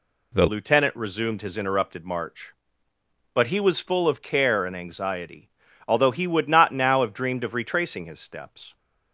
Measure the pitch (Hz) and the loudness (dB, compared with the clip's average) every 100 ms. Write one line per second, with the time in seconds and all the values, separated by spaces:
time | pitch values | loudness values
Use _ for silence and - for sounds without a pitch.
0 | _ _ _ 101 87 107 - 147 143 120 | _ _ _ 2 2 2 2 2 2 -2
1 | 107 98 113 107 104 92 98 98 92 92 | -8 -4 -4 -4 -6 -6 -2 0 -2 -6
2 | 87 87 80 - - _ _ _ _ _ | -6 -6 -6 -12 -20 _ _ _ _ _
3 | _ _ _ 131 117 196 196 160 - 180 | _ _ _ 0 2 2 2 0 -2 0
4 | 170 135 - 147 131 107 92 92 87 82 | 2 0 -2 0 2 2 -2 -6 -10 -6
5 | 95 92 85 80 _ _ _ _ - 117 | -4 -4 -8 -16 _ _ _ _ -2 2
6 | 131 170 180 165 143 160 156 135 131 135 | 2 2 0 0 4 6 6 4 2 2
7 | 117 101 127 127 113 120 113 170 175 - | 0 -2 -4 -4 -4 -6 -4 -4 -4 -8
8 | 82 78 - 80 69 - - _ _ _ | -10 -14 -14 -14 -14 -18 -20 _ _ _
9 | _ | _